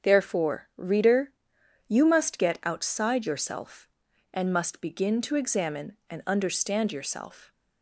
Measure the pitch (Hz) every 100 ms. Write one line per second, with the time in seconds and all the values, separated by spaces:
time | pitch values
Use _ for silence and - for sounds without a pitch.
0 | 202 202 - 180 160 120 - - 180 208
1 | 226 254 277 _ _ _ _ _ _ 220
2 | 311 330 - - 175 160 170 165 - -
3 | 214 254 220 185 - - - - _ _
4 | _ _ _ 185 185 180 170 - 165 -
5 | 196 226 226 294 262 214 160 147 147 -
6 | _ 165 - 196 185 - - 208 226 139
7 | - - - - - _ _ _